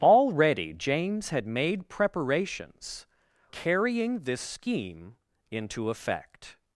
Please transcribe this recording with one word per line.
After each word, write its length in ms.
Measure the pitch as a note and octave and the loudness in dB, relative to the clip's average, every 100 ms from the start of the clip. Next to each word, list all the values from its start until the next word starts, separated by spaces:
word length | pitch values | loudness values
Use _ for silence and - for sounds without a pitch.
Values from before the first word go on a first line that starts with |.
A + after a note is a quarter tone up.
Already 720 | D3+ A3+ C#4 D#3 D#3 B2 D#2+ | 10 8 6 4 4 2 -4
James 560 | E2 C#3 D3 F#3 G#3+ - | -4 -2 0 0 -4 -4
had 160 | C#3+ | -4
made 420 | G#2+ A#2 D#3 G3+ - | -2 -2 -2 -2 -8
preparations 1160 | - G3+ F3+ C3 D3 F#3+ - D2 - - - - _ _ _ _ | -2 0 0 0 0 -2 -8 -12 -16 -14 -14 -18 _ _ _ _
carrying 720 | - E3 F3+ A#3+ A#3 A3+ B3 | -4 0 2 2 0 -2 -2
this 220 | C3 B2 | -2 -4
scheme 760 | - - B3 G#3 F#2+ E2 F2 A#2 _ _ _ | -6 -8 -4 -4 -4 -10 -16 -20 _ _ _
into 380 | A2 G#2+ - A2 | -6 -6 -4 -4
effect. 720 | A2+ - E2+ - _ - - _ | -4 -4 -4 -6 _ -20 -20 _